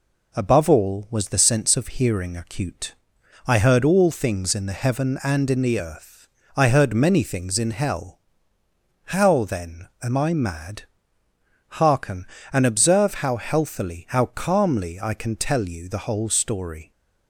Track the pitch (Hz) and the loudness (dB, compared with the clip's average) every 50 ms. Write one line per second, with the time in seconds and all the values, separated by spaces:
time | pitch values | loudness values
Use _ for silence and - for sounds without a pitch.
0 | _ _ _ _ _ _ _ 123 104 92 131 147 156 175 156 117 98 98 98 101 | _ _ _ _ _ _ _ -8 0 4 4 4 6 6 4 4 4 0 -4 -6
1 | 104 - 113 107 98 - - 98 - - 117 107 - - - 135 - - - - | -8 -6 -4 -4 -4 -2 0 2 2 2 2 2 0 0 0 0 -2 -6 -4 0
2 | 131 120 110 95 90 87 87 87 85 _ - - 98 85 - _ - - _ _ | 0 0 0 -2 -4 -6 -8 -10 -12 _ -8 -6 -6 -6 -6 _ -14 -14 _ _
3 | _ _ _ _ _ _ _ - - - 123 107 92 131 127 123 123 151 180 196 | _ _ _ _ _ _ _ -10 -2 2 2 4 6 6 4 6 4 4 4 4
4 | 180 170 - - - 123 104 95 92 90 - 107 98 95 98 - - 135 120 - | 4 4 2 -2 -2 -2 -2 -2 -2 -2 -4 -4 -4 -6 -6 -2 -2 -2 0 0
5 | 135 131 131 - - 139 139 139 139 131 131 127 127 123 117 101 85 82 78 - | -2 -4 -4 -2 -2 -2 0 0 0 0 0 0 0 0 0 -2 -4 -8 -12 -16
6 | - - - - - _ _ _ _ _ - - 139 120 127 147 143 127 107 110 | -20 -20 -20 -20 -20 _ _ _ _ _ 0 2 4 6 6 6 4 4 4 2
7 | 135 175 202 165 110 - - 92 90 92 92 113 117 113 107 - 143 139 101 82 | 4 4 4 2 0 0 -6 -8 -6 -4 -4 -2 -2 -2 -2 -4 -4 -4 -4 -4
8 | 87 90 - _ _ _ _ _ _ _ _ _ _ _ _ _ _ _ _ _ | -6 -12 -20 _ _ _ _ _ _ _ _ _ _ _ _ _ _ _ _ _
9 | _ - - 190 202 196 170 131 110 92 98 87 87 85 82 85 90 - _ _ | _ -6 0 4 4 6 6 4 0 -2 -6 -8 -8 -12 -14 -18 -20 -20 _ _
10 | - 120 123 139 147 160 175 156 123 101 85 78 80 85 104 - - _ _ _ | -6 -2 0 0 0 0 0 0 0 -2 -4 -6 -12 -14 -14 -14 -16 _ _ _
11 | _ _ _ _ _ _ _ _ _ _ _ _ _ _ - - 165 156 139 - | _ _ _ _ _ _ _ _ _ _ _ _ _ _ -2 2 4 4 4 2
12 | - - 98 92 90 - - - - - - 135 131 123 110 107 - 165 180 202 | -2 -10 -10 -12 -12 -16 -20 -20 -16 -2 0 2 2 2 2 2 4 4 4 4
13 | 208 196 - - - 135 123 107 - - - 156 156 - - - 104 87 82 85 | 4 0 -2 -4 -4 -4 -4 -6 -6 -2 -2 -2 -2 -2 -6 -8 -8 -8 -8 -12
14 | - - - 127 120 - _ - - 165 180 202 208 180 135 107 90 85 85 95 | -12 -4 0 0 0 0 _ -8 -2 0 0 2 2 2 0 -2 -2 -6 -8 -8
15 | 107 110 107 _ - 117 110 - - - 147 127 101 87 85 85 85 92 98 98 | -6 -6 -6 _ -6 -8 -4 -4 -2 -2 0 -2 -2 -4 -8 -12 -10 -8 -8 -8
16 | - - 110 104 113 110 - - - - 113 95 92 85 80 80 80 _ _ _ | -6 -4 -4 -4 -4 -2 -2 -4 -2 -4 -4 -6 -6 -10 -10 -14 -16 _ _ _
17 | _ _ _ _ _ | _ _ _ _ _